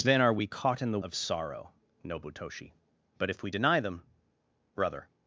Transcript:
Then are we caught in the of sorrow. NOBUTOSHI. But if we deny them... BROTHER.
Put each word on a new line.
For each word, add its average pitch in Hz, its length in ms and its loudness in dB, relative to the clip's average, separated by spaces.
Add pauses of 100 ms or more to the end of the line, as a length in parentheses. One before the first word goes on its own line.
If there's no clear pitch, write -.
Then 131 180 6
are 120 120 6
we 107 140 0
caught 123 340 -2
in 120 100 0
the 107 120 0
of 90 100 -10
sorrow. 78 600 -4 (300)
NOBUTOSHI. 82 720 -10 (460)
But 98 100 0
if 92 140 -4
we 101 80 -4
deny 127 320 2
them... 92 240 -6 (720)
BROTHER. 87 340 -2 (180)